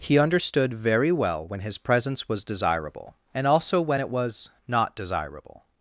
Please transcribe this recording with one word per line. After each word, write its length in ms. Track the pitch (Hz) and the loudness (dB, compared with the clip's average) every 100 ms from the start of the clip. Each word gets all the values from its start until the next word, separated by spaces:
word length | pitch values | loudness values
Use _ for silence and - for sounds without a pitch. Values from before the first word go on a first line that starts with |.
He 140 | - 143 | 4 4
understood 560 | 151 170 - 143 131 | 4 2 0 0 0
very 380 | 113 113 113 151 | 0 2 2 2
well 340 | 175 98 80 | 2 0 -2
when 140 | 82 98 | -6 -8
his 180 | 101 95 | -6 -6
presence 500 | - 123 131 135 - | 2 2 2 -6 -4
was 160 | 107 | -6
desirable, 720 | - 98 92 82 78 - - _ _ | -4 -2 0 0 -4 -12 -18 _ _
and 140 | 131 139 | -2 4
also 320 | 156 - 185 | 4 4 0
when 200 | 160 135 | 2 0
it 120 | 117 | 0
was 400 | 123 123 113 - _ - | -2 -4 -6 -16 _ -2
not 260 | 120 113 | 0 0
desirable. 720 | - 92 87 73 76 - - _ _ | -2 -4 -4 -4 -12 -18 -20 _ _